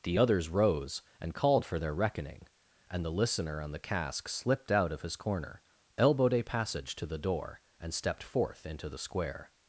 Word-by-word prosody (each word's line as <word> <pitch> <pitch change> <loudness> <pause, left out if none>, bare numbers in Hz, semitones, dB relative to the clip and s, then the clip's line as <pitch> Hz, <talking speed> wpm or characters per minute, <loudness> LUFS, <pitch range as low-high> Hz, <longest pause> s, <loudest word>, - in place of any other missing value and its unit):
The 85 +1 0
others 105 -9 +5
rose 85 -7 +2 0.2
and 80 0 -6
called 140 -1 +5
for 85 - -3
their 80 -2 -3
reckoning; 100 -7 -3 0.4
and 90 -2 -3
the 80 - -3
listener 80 -7 +1
on 75 -1 -7
the 75 - -7
cask - - -3
slipped 135 -2 0
out 100 -5 +4
of 75 - -7
his 85 0 -5
corner, 95 -8 -4 0.4
elbowed 130 0 +6
a 120 - +4
passage 110 - -3
to - - -6
the 80 0 -6
door 85 -1 -3 0.2
and 80 0 -7
stepped - - -2
forth - - -2
into 80 -1 -8
the - - -10
square. - - -5
90 Hz, 190 wpm, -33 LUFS, 80-110 Hz, 0.4 s, elbowed